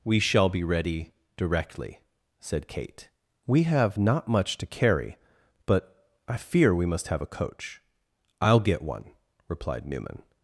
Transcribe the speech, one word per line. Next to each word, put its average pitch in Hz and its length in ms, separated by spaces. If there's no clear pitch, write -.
'We 110 160
shall 101 300
be 90 140
ready 82 500
directly,' 80 640
said - 280
Kate. - 420
'We 143 180
have 131 360
not 113 300
much 110 300
to 98 80
carry, 78 520
but - 420
I 123 100
fear 147 360
we 87 120
must 85 220
have 76 140
a - 120
coach.' - 480
'I'll 110 200
get 95 200
one,' 62 300
replied 71 380
Newman. 52 380